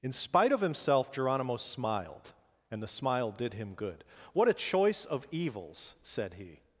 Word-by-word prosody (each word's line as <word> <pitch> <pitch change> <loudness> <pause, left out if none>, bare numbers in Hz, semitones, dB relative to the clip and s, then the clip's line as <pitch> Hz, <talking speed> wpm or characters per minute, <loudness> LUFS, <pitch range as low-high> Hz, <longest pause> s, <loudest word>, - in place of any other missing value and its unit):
In 130 - -3
spite 185 - +4
of 275 - +4
himself 140 -6 +2
Geronimo 130 -2 0
smiled, 110 - -5 0.4
and 110 -1 -7
the 110 - -7
smile 125 +2 0
did 120 +2 -5
him 100 -2 -9
good. - - -8 0.3
"What - - +6
a - - +7
choice 200 +2 +2
of 140 -4 -5
evils!" 160 -10 -6
said 90 - -6
he. 90 -5 -17
125 Hz, 170 wpm, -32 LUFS, 105-140 Hz, 0.4 s, a